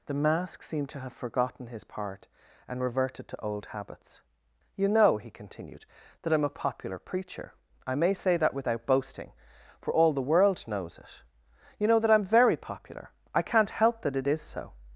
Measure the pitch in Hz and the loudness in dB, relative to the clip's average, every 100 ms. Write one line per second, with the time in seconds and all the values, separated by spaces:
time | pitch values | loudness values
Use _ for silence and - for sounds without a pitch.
0 | - 143 151 165 180 - - 156 143 139 | -6 0 0 0 -4 -8 -6 -6 -6 -8
1 | 127 - 123 127 127 - 120 113 - - | -12 -8 -4 0 -2 -4 -12 -12 -10 -8
2 | 101 98 - _ - - - 127 127 120 | -6 -8 -16 _ -20 -20 -10 -4 -2 0
3 | 131 - - - 107 104 - 107 101 - | -2 -4 -10 -8 -4 -6 -6 -10 -8 -12
4 | - - _ _ _ _ _ - 196 214 | -14 -16 _ _ _ _ _ -2 2 6
5 | 208 104 113 - 98 - 80 73 - - | 6 4 -4 -14 -14 -12 -12 -14 -18 -20
6 | - _ 160 156 147 - 139 - 117 92 | -20 _ 0 0 0 -2 -4 -4 -8 -8
7 | - 185 185 - - _ _ _ - 135 | -4 -6 -6 -12 -12 _ _ _ -4 0
8 | 175 196 190 170 156 135 131 117 - 135 | 0 0 0 2 2 0 -4 -4 2 2
9 | - - - - - - - - - 156 | 2 -12 -14 -18 -20 -20 -20 -10 -2 4
10 | 165 139 131 165 202 185 - 104 87 - | 4 2 2 4 4 2 -4 -4 -4 -10
11 | - - _ _ _ _ - _ 214 226 | -18 -20 _ _ _ _ -20 _ 2 4
12 | 220 214 190 226 247 160 - 98 - - | 6 4 6 6 6 2 -4 -10 -10 -14
13 | - _ _ - - 226 208 - 226 233 | -16 _ _ -2 2 2 2 2 2 2
14 | 147 135 135 156 - - - - - | -4 0 0 0 -2 -6 -10 -16 -20